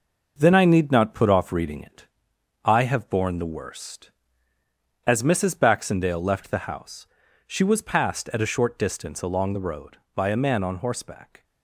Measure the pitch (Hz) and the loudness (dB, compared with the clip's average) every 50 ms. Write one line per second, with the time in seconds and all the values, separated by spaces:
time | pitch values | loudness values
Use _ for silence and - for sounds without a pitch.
0 | _ _ _ _ _ _ _ 143 147 170 185 190 185 175 165 165 156 135 139 117 | _ _ _ _ _ _ _ 4 4 6 6 6 6 6 6 4 4 4 4 2
1 | 110 110 - - 120 101 98 92 87 - - 85 82 76 76 71 - - _ - | 2 2 2 0 4 4 4 4 2 0 -2 -4 -2 -4 -6 -12 -14 -18 _ -20
2 | - _ _ _ _ _ _ _ _ _ _ _ _ 110 107 120 127 120 139 123 | -20 _ _ _ _ _ _ _ _ _ _ _ _ 2 2 2 2 0 -2 -4
3 | 104 _ - 95 92 92 90 87 85 82 80 73 65 62 - - - - - - | -4 _ -2 -2 -2 -2 -2 -4 -6 -8 -8 -10 -12 -14 -16 -16 -18 -18 -18 -20
4 | - _ _ _ _ _ _ _ _ _ _ _ _ _ _ _ _ _ _ _ | -20 _ _ _ _ _ _ _ _ _ _ _ _ _ _ _ _ _ _ _
5 | _ - 120 107 117 147 180 - - 190 165 _ - 117 104 - - - 107 95 | _ 0 0 2 2 0 0 0 0 -4 0 _ 4 4 4 2 -2 -4 -4 -2
6 | 90 90 87 85 87 98 98 - - - - 101 - - 78 - - - - - | -2 -2 -2 -2 -2 -2 -2 -4 -4 -6 -6 -6 -6 -8 -12 -12 -14 -18 -20 -20
7 | - _ _ _ _ _ _ _ _ _ - - 190 190 220 214 - - - 165 | -20 _ _ _ _ _ _ _ _ _ -4 -2 0 0 0 -2 -2 -2 -2 0
8 | 135 98 - - - - - 110 110 107 - - 120 117 - - 107 92 - - | 0 0 -4 -6 -8 -6 -2 -2 -2 -2 0 0 0 0 0 -2 -4 -4 -4 -6
9 | - - 76 - - 90 92 92 95 98 98 101 92 90 76 71 71 - - _ | -10 -12 -10 -8 -6 -4 -2 -2 -2 -2 -4 -4 -4 -6 -8 -8 -12 -20 -20 _
10 | _ _ _ 104 95 101 107 117 139 139 127 104 95 90 92 90 123 123 120 - | _ _ _ -2 -2 0 0 0 0 0 0 -2 -2 -4 -4 -4 -6 -6 -6 -8
11 | - - - - - _ _ - _ _ _ _ | -10 -16 -18 -20 -20 _ _ -20 _ _ _ _